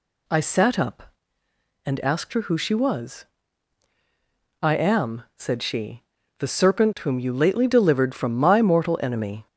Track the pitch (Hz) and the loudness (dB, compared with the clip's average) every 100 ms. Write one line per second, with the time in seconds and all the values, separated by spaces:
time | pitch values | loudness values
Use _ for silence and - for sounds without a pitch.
0 | _ _ _ 160 - - - - 120 - | _ _ _ -2 0 2 2 2 -4 -6
1 | - _ _ _ _ _ _ _ - 135 | -20 _ _ _ _ _ _ _ -6 -2
2 | 135 160 - 233 214 160 - 214 269 143 | -2 -4 -4 -6 -4 -4 -2 -2 -2 -4
3 | 123 - - _ _ _ _ _ _ _ | -8 -16 -20 _ _ _ _ _ _ _
4 | _ _ _ _ _ _ 156 151 165 220 | _ _ _ _ _ _ 0 2 0 0
5 | 120 117 - _ - 117 - 120 110 117 | -2 -8 -14 _ -6 -4 -4 -6 -8 -14
6 | _ _ _ _ 139 - 185 190 220 196 | _ _ _ _ -8 2 2 4 0 0
7 | 151 127 127 127 160 233 254 247 185 131 | -4 -2 -4 0 0 2 2 4 4 2
8 | 131 - 127 117 151 214 214 170 165 165 | 0 0 -2 2 4 4 4 2 2 -2
9 | 127 120 104 104 - | -2 -2 -4 -8 -14